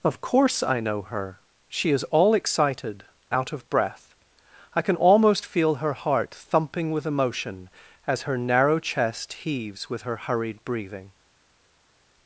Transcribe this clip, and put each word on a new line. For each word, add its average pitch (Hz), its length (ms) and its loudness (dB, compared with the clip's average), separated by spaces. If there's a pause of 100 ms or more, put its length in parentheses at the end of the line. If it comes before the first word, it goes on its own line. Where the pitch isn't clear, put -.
Of 151 160 0
course - 440 2
I 127 160 0
know 107 240 -2
her. 98 380 -6 (280)
She - 220 -2
is 135 140 0
all 180 280 4
excited, 135 680 -2 (280)
out 127 220 -2
of 131 160 -12
breath. - 460 -2 (580)
I 160 80 0
can 190 140 0
almost 202 500 6
feel 160 300 0
her 143 180 -2
heart 131 400 -2
thumping 160 580 -2
with 151 140 -4
emotion 120 640 -2 (380)
as 131 160 -2
her 135 140 -2
narrow 127 420 4
chest - 540 -4
heaves 113 580 -8
with 117 100 -4
her 117 140 -6
hurried 113 500 -4
breathing. 98 460 -8 (1160)